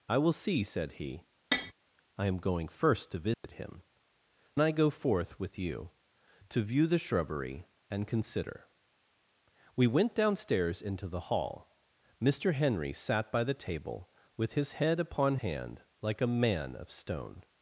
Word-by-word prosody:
"I 115 - +4
will 165 +4 +5
see," 160 - +1
said 100 - -4
he. - - -9 0.9
"I 100 - -1
am 95 -1 +1
going 85 -3 -1
first - - +2
to - - -4
visit 115 +3 -3
him; - - -12 0.8
I 155 +1 +6
go 155 -1 +5
forth 140 - 0
with 95 +1 -6
you 90 -4 -5 0.6
to 120 +1 +1
view 140 +10 +4
the 175 0 +5
shrubbery 75 - -2 0.3
and 100 +1 -2
consider." 110 -1 -3 1.1
We 125 0 +7
went 210 - +4
downstairs 205 - +2
into 100 -2 -5
the 90 -1 -6
hall. - - -3 0.3
Mister 140 - +4
Henry 125 - +1
sat 110 +9 -1
by 120 0 +2
the 140 - 0
table 85 - -7 0.3
with 110 0 -1
his 145 -1 0
head 160 +3 +3
upon 140 -5 +2
hand, 65 - -5 0.2
like 110 0 -2
a 120 -2 +3
man 95 - +2
of - - -13
stone. - - -8
115 Hz, 155 wpm, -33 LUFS, 95-150 Hz, 1.1 s, We